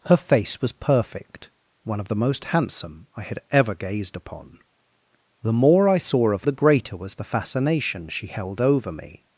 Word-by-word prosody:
Her 175 - +7
face 140 -10 0
was - - -1
perfect, - - -3 0.3
one 110 -2 -5
of 100 - -9
the 110 - -3
most 125 +5 -1
handsome 85 - -2
I - - -10
had - - -9
ever 135 -7 +4
gazed 95 +2 -6
upon. - - -16 0.8
The 115 - -2
more 155 +12 +6
I 190 -1 +5
saw 120 -9 +2
of 100 - -5
the 145 - +1
greater 140 -6 +2
was 95 +2 -11
the - - -9
fascination 130 - -2
she - - -6
held 95 +5 -8
over 135 -2 +2
me. 75 - -16
120 Hz, 180 wpm, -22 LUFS, 100-140 Hz, 0.8 s, Her